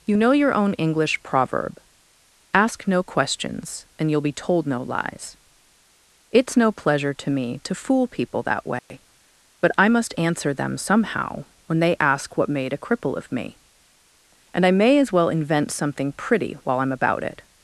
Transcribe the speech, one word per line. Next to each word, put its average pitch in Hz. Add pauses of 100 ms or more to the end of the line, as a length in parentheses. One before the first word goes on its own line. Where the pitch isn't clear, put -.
You 208
know 220
your 285
own 202
English 156
proverb: - (720)
'Ask 208
no 185
questions - (140)
and 156
you'll 147
be -
told 170
no 127
lies.' - (960)
It's 247
no 226
pleasure 143
to -
me 131
to 185
fool 262
people -
that -
way, 135 (580)
but 170
I 196
must 233
answer 165
them 135
somehow - (220)
when 165
they 165
ask 139
what 110
made 135
a 139
cripple -
of -
me; - (960)
and 175
I 185
may 226
as 269
well 170
invent 151
something 143
pretty - (100)
while 131
I'm 135
about 131
it. - (220)